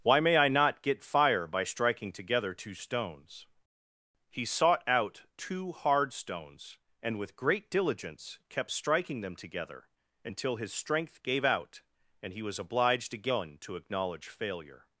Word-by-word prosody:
Why 140 - +8
may 165 +2 +6
I 145 -2 +9
not 145 +1 +4
get 140 0 -1
fire 145 - +4
by 95 +3 -1
striking 120 -2 0
together 100 +1 -1
two 100 +2 -10
stones? 95 - -6 0.9
He - - -4
sought - - +4
out - - +2
two 185 -1 -6
hard 145 -3 +3
stones 75 - -10 0.2
and 115 -2 -3
with 100 -2 -8
great 200 +10 +1
diligence 190 0 -2
kept - - -4
striking 160 -9 0
them 95 -3 -8
together - - -10 0.4
until 130 -3 -3
his 110 -3 -7
strength 155 +1 -2
gave 135 +2 +1
out, - - +1 0.4
and 95 - -9
he 110 - -9
was 105 -3 -5
obliged 125 +4 +2
again 105 - -2
to - - -9
acknowledge 90 -3 -5
failure. 80 -5 -8
120 Hz, 150 wpm, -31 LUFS, 95-145 Hz, 0.9 s, I